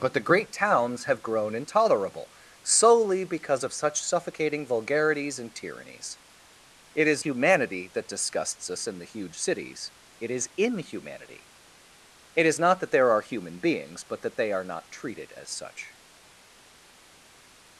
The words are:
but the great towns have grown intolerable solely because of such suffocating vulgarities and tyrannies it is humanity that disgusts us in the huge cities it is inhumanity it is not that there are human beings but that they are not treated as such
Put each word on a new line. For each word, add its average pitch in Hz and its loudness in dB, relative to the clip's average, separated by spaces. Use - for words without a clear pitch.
but 131 0
the 123 0
great 185 4
towns 123 2
have 127 0
grown 107 -2
intolerable 123 0
solely 214 6
because 151 -2
of 135 -4
such - -2
suffocating 151 -2
vulgarities 143 0
and 117 -10
tyrannies 64 -12
it 151 4
is 147 2
humanity 123 2
that 110 -4
disgusts - -6
us 90 -6
in 98 -8
the 85 -14
huge 92 -10
cities 85 -6
it 113 -6
is 127 -4
inhumanity 120 -6
it 165 4
is 151 4
not 180 6
that - -4
there 131 6
are 107 6
human 87 -8
beings 87 -2
but - -10
that 113 -4
they 110 0
are 92 0
not 85 -10
treated 85 -10
as - -16
such - -12